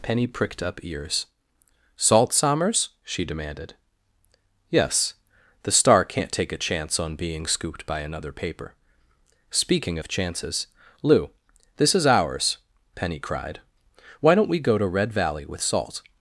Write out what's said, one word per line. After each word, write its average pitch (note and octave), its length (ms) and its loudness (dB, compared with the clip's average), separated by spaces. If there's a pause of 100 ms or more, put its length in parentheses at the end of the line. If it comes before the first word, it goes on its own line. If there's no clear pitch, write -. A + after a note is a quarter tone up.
Penny A#2+ 260 0
pricked - 360 -4
up F2 200 -6
ears. E2 440 -6 (680)
"Salt - 380 4
Sommers?" D#3 560 2 (140)
she - 200 -6
demanded. D2+ 520 -8 (960)
"Yes, - 440 2 (500)
the G#2 80 -2
Star G#2 320 6
can't - 280 -6
take F2+ 200 -2
a F2 60 -8
chance D#2 420 -4
on D#2+ 160 -4
being D#2+ 300 -6
scooped - 400 -4
by D2+ 140 -4
another D2+ 320 -8
paper." - 440 -8 (760)
"Speaking F2+ 500 0
of D#2 100 -8
chances, - 600 -4 (360)
Lou, C#3 280 4 (460)
this D3+ 180 2
is E3 120 2
ours!" E2 520 2 (360)
Penny E2 240 -6
cried. C#2+ 420 -8 (580)
"Why E3 160 6
don't G#3 140 4
we F3 100 0
go A#2+ 180 2
to G2+ 100 0
Red G2 260 0
Valley D#2 320 -2
with D#2 160 -10
Salt?" - 400 -4 (200)